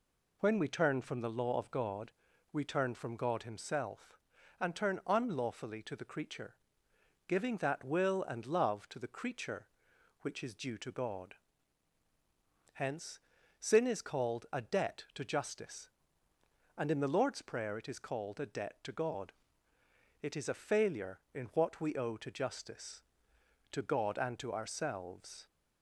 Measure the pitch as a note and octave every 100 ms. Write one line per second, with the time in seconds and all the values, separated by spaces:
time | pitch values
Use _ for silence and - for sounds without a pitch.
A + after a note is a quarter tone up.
0 | _ _ _ _ G3+ A3 D3 - D#3 C3
1 | - B2+ A#2 A2+ B2 B2+ A2 C#3 A2+ G2
2 | A2 _ _ _ _ D3+ C#3+ D3 B2+ A#2
3 | A#2+ A#2 B2 A2+ A2+ G#2+ - D3+ A2+ G#2
4 | - - _ _ - - F3+ E3 G#3 F#3+
5 | - G#3+ B3 C#3+ A#2 - A#2+ A2 - D3+
6 | - - A2 - G#2+ _ _ _ _ _
7 | _ _ - F#3+ B3 A#3 C#3+ C#3 C3 E3
8 | F#3+ F#3+ - B2+ A#2 F3 B2 G#2 - B2
9 | G#2+ - - - - G2+ - _ _ _
10 | _ _ C#3 - C3 G2+ C3+ A2 C3+ -
11 | B2 F#2+ F#2 - _ _ _ _ _ _
12 | _ _ _ _ _ _ _ - C#3 D#3
13 | - - _ _ _ _ - A3 B3+ G#3+
14 | - C#3+ A#2+ A#2 - C#3+ A2 F#3+ C3+ -
15 | - - C3+ D3+ - - - - - _
16 | _ _ _ _ _ _ _ - D3 D3
17 | C#3+ E3+ C#4 - - C3 G#2+ G#2+ - A#2
18 | - B2 G2+ G#2 C#3 - G2+ - - A2
19 | D#3+ G#2 F#2+ _ _ _ _ _ _ _
20 | _ _ D3 D#3+ C3+ A#2+ - G#3+ G#3+ B2
21 | F#2+ F#2+ _ D3 A#2+ D#3+ E3 - D#3 C#3+
22 | A#2+ A2 B2+ - C3 - - - - -
23 | _ _ _ _ _ _ _ D3 A2+ C#3
24 | G#2 - B2+ A#2+ B2 G#2 A2 - D#3 G2+
25 | F2+ F#2+ - - - _ _ _